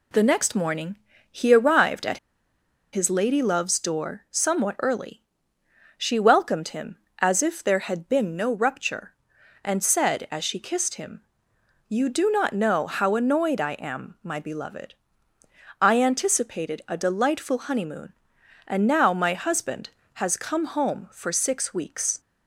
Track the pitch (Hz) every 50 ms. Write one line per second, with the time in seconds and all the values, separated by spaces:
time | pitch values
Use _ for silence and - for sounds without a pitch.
0 | _ _ - 220 208 240 320 415 - - - 202 170 160 156 156 160 175 202 _
1 | _ _ _ - _ _ _ - - 240 240 226 226 285 320 302 180 - - -
2 | - - - - _ _ _ _ _ _ _ _ _ _ _ _ _ _ - 202
3 | 185 - 185 190 196 247 277 285 262 208 175 170 175 185 - - - 175 160 156
4 | 151 - 151 147 _ _ - - - 311 339 349 220 202 196 - - 254 254 -
5 | - - - _ _ _ _ _ _ _ _ _ _ _ _ _ _ - _ _
6 | - - 240 220 202 220 262 370 359 - 226 160 160 - - 156 156 - - _
7 | _ _ _ - 190 185 190 185 294 330 339 - - 208 196 190 - - 185 170
8 | 165 _ 254 277 226 170 165 170 208 254 240 185 226 262 269 - - - - -
9 | - - _ _ _ _ _ _ - _ _ _ _ 202 196 196 - - - 349
10 | 294 196 151 - - - 156 156 - - - 185 - - 349 359 - - - -
11 | 160 - - - _ _ _ _ _ _ _ _ _ _ _ _ _ _ 214 233
12 | 269 269 240 320 359 427 427 415 359 - - 196 220 220 190 160 143 160 - -
13 | 202 196 208 226 240 254 285 320 339 320 285 185 147 147 147 - - 147 131 131
14 | - - - _ - 170 156 151 151 156 156 156 143 - - - - - - _
15 | _ _ _ _ _ _ _ _ _ _ _ _ - - - _ 196 196 226 240
16 | 254 254 262 - - 392 - - 240 - - 180 160 160 156 - - - 175 170
17 | 185 185 185 196 240 277 311 - - - 269 247 - - 277 233 180 151 147 -
18 | - - _ _ _ _ _ _ _ - - - _ - 196 196 208 233 294 320
19 | 277 190 180 180 175 175 175 185 - 330 339 - - - 131 - - - _ _
20 | _ _ _ - 202 180 - - - - 311 330 330 - - 302 285 214 143 -
21 | - - - - - 175 165 - - 277 254 262 - - - 185 147 - _ -
22 | - - - - _ _ _ _ _